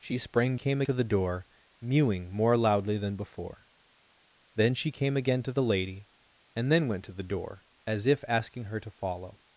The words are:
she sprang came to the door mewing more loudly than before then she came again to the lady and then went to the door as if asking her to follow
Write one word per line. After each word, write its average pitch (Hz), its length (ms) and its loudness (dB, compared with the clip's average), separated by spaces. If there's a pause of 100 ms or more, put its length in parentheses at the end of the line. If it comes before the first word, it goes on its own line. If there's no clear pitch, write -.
she 127 160 -4
sprang 123 400 0
came 139 320 0
to 131 80 0
the 123 100 0
door 92 440 0 (340)
mewing 117 500 0
more 110 240 4
loudly 104 420 2
than 101 200 -2
before - 500 -10 (880)
then 113 180 4
she 156 160 -2
came 139 280 0
again 127 240 0
to 127 100 -4
the 135 100 2
lady 95 460 0 (480)
and 123 160 0
then 160 160 4
went 98 160 -2
to - 80 -14
the 95 100 -8
door 92 440 -6 (200)
as 110 200 -2
if 139 200 2
asking 117 380 -2
her 104 160 -6
to 107 100 -10
follow 92 480 -8 (180)